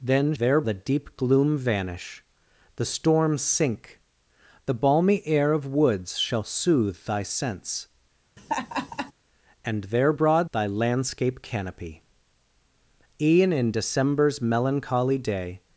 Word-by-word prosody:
Then 135 +4 +2
their 135 +3 +2
the 110 - -1
deep 135 +9 -4
gloom 135 +3 +3
vanish, 100 -9 -4 0.5
the - - -3
storm 160 -1 +2
sink! 140 -5 -1 0.7
The 135 - -1
balmy 160 - +3
air 150 -1 +2
of 150 -3 -2
woods 120 -11 +1
shall 115 -3 0
soothe 110 - +1
thy 105 0 -4
sense. - - -5 1.8
And 105 -3 -4
their 125 +9 +2
broad 155 +2 +2
thy 105 -2 -1
landscape 125 +4 -1
canopy. 85 -4 -9 1.2
E'en 175 +5 +5
in 125 -8 +1
December's 140 +5 +1
melancholy 130 +2 0
day 95 -6 -6
130 Hz, 110 wpm, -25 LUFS, 110-150 Hz, 1.8 s, E'en